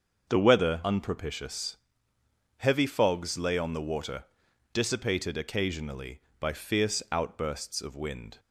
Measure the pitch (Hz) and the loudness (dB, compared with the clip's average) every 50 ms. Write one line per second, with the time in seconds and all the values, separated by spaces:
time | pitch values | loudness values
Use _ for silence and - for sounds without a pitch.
0 | _ _ _ _ _ _ 95 95 98 120 127 107 92 82 82 82 87 101 101 98 | _ _ _ _ _ _ 2 6 8 8 8 8 6 2 0 0 0 0 0 0
1 | - - 87 - - 76 - - 69 - - - - - - _ _ _ _ _ | 0 -2 -6 -4 -6 -8 -8 -8 -10 -10 -8 -8 -8 -8 -10 _ _ _ _ _
2 | _ _ _ _ _ _ _ _ _ _ _ _ - 131 135 143 143 127 - - | _ _ _ _ _ _ _ _ _ _ _ _ 2 2 4 4 2 0 4 4
3 | 113 95 90 87 85 85 - 90 87 87 90 87 82 82 82 78 76 78 80 76 | 4 4 4 2 -4 -6 -4 -2 0 0 2 0 0 -2 -2 -4 -2 -2 -4 -4
4 | 71 - 69 65 - _ _ _ _ _ _ _ _ _ _ 113 117 - 127 113 | -4 -6 -10 -10 -12 _ _ _ _ _ _ _ _ _ _ -2 0 0 -2 -2
5 | - 117 95 90 - 90 76 78 78 - - 107 98 95 82 80 78 73 69 65 | 0 -2 0 0 -2 -4 -4 -6 -8 -4 -2 0 0 0 -2 -4 -8 -8 -8 -10
6 | 65 64 62 - _ _ _ _ - 78 76 - - - 110 107 107 104 - - | -10 -12 -14 -16 _ _ _ _ -4 -4 -4 -4 -4 0 2 2 2 2 0 -6
7 | - _ 85 85 82 - - - 82 76 71 - - - - - - 73 69 71 | -4 _ -2 -2 -2 -2 -4 -6 -4 -4 -4 -6 -10 -10 -10 -8 -8 -8 -10 -8
8 | 76 73 67 62 57 53 - - _ _ | -6 -6 -6 -8 -12 -16 -18 -20 _ _